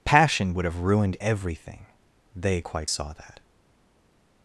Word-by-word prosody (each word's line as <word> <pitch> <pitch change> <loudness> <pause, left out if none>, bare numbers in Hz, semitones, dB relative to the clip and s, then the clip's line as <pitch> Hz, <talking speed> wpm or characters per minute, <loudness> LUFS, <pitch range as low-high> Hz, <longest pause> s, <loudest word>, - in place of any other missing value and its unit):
Passion 145 - +6
would 90 0 -3
have 85 0 -4
ruined 95 0 +2
everything; 95 -7 -5 0.5
they 90 -1 -1
quite 80 -1 -5
saw 75 -2 -2
that. - - -21
90 Hz, 120 wpm, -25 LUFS, 85-100 Hz, 0.5 s, Passion